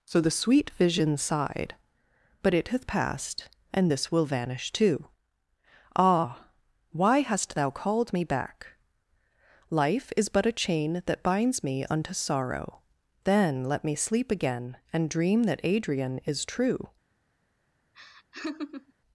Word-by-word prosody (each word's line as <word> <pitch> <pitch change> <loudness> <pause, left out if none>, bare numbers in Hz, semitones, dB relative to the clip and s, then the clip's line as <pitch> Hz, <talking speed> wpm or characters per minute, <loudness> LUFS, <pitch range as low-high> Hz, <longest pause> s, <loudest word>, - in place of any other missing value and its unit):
So 175 - +3
the 160 0 +2
sweet 260 - +4
vision 160 -4 +3
sighed, 145 0 -2 0.7
but 195 - +3
it 165 -2 +2
hath 255 +1 -3
passed, - - -3 0.2
and 185 -4 +3
this 140 +3 0
will 165 -1 +3
vanish 125 -2 -4
too. 205 - +2 0.9
Ah, 175 -7 +4 0.5
why 205 - +5
hast 210 -8 -1
thou 140 -2 +1
called 210 - -1
me 180 -2 +1
back? - - -4 1.0
Life 160 - +1
is 215 -1 +2
but 200 +2 +2
a 230 - +3
chain 170 -4 -1
that - - -2
binds 215 +8 +2
me 135 -2 -3
unto 155 +4 -3
sorrow, 135 -8 -3 0.4
then 185 -10 +3
let 145 +2 -2
me 155 -1 -1
sleep 225 +10 0
again 125 - -3 0.2
and 160 -2 0
dream 185 +8 +3
that 185 - -1
Adrian 140 - -1
is 150 -2 -2
true. 245 +1 -2
170 Hz, 130 wpm, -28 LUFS, 145-205 Hz, 1.0 s, why